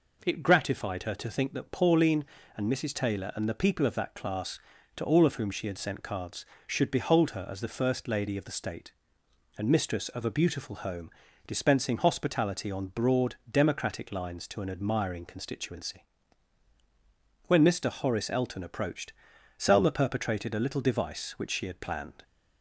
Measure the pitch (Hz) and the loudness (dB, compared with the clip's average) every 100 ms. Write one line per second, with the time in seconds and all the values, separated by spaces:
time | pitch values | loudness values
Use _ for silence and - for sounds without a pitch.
0 | _ _ - - 147 175 - 110 101 90 | _ _ -4 -2 6 6 6 -2 -2 -4
1 | - 98 113 - 135 127 - - 180 165 | -4 -4 -4 -2 -2 -2 -8 2 4 6
2 | 160 151 143 - - - 104 131 147 - | 6 2 -2 -18 -16 -4 -2 0 -2 -2
3 | 123 101 95 - 107 110 196 185 131 113 | -2 -2 -4 -4 -4 2 0 2 0 0
4 | - - - 95 92 - _ - _ - | -6 -6 -4 -4 -6 -12 _ -20 _ -8
5 | - 165 156 - 104 - 107 98 - 95 | 4 6 6 4 -4 -4 -6 -6 -6 -8
6 | - 98 90 - - - - - 135 123 | -6 -6 -6 -12 -18 -20 -8 -2 2 0
7 | - 165 160 104 90 95 113 - 131 127 | 4 4 4 -2 -8 -8 -8 -2 -2 -2
8 | - 107 101 98 101 - - 85 - _ | -2 -2 0 -4 -6 -8 -8 -10 -14 _
9 | _ _ _ _ _ - 107 151 - 107 | _ _ _ _ _ -4 2 2 2 -4
10 | - 120 113 123 170 139 - 101 98 87 | -4 -4 -2 2 2 0 -10 -8 -6 -6
11 | 82 - _ _ - 107 - 135 - 113 | -10 -18 _ _ -10 0 2 2 2 2
12 | 170 - - - 104 95 104 95 95 117 | 2 2 -4 -2 -2 -4 -6 -4 -4 0
13 | 123 131 123 - - 143 151 143 110 - | 2 4 2 -4 -2 4 4 2 -4 -6
14 | - 98 90 87 - - 95 92 101 110 | -8 -6 -6 -8 -10 -6 -6 -4 -2 0
15 | 98 87 87 92 - - - 85 - - | -2 -4 -10 -12 -10 -10 -10 -10 -12 -14
16 | _ _ _ _ _ _ _ _ _ _ | _ _ _ _ _ _ _ _ _ _
17 | _ _ _ _ _ 175 151 170 123 - | _ _ _ _ _ 8 8 6 -4 -2
18 | 139 110 - 117 127 - 87 - 92 - | 0 0 0 -2 -2 -6 -10 -4 -6 -6
19 | - _ - - _ _ - 202 175 - | -14 _ -20 -20 _ _ 4 6 6 2
20 | 135 127 - 107 113 107 131 139 127 113 | 0 0 -2 -4 -4 -2 -2 0 0 0
21 | 80 76 - - 101 - 95 87 - 80 | -4 -6 -12 -8 -6 -6 -6 -8 -6 -6
22 | 71 - _ _ _ _ | -8 -16 _ _ _ _